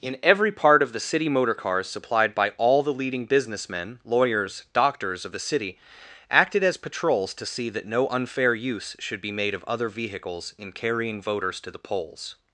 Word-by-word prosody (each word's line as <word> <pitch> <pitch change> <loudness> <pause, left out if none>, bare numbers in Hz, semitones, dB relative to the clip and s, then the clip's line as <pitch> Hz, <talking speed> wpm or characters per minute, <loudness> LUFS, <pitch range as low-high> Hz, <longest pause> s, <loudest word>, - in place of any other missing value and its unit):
In 130 +1 -6
every 200 +5 +7
part 150 -6 +7
of 145 - +1
the - - -5
city 160 -1 -1
motor 130 -4 +2
cars, 95 0 -2
supplied 110 -2 +1
by 105 0 +2
all 130 +5 +5
the 145 0 -1
leading 130 -2 -4
businessmen, 110 -4 -2
lawyers, 115 -5 +1
doctors 100 -8 +1
of - - -11
the - - -7
city, - - -3 0.5
acted 205 -2 +6
as 180 -2 +3
patrols 150 - -1
to - - -11
see 120 -2 -4
that - - -7
no 125 +5 +1
unfair 125 -1 +1
use 115 -3 -6
should - - -6
be 105 - -6
made 100 0 -1
of 90 - -7
other 120 -1 -3
vehicles 100 -5 -8
in 100 -3 -13
carrying 115 -1 -3
voters 100 -2 -3
to - - -13
the - - -15
polls. - - -7
115 Hz, 190 wpm, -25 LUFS, 105-130 Hz, 0.5 s, every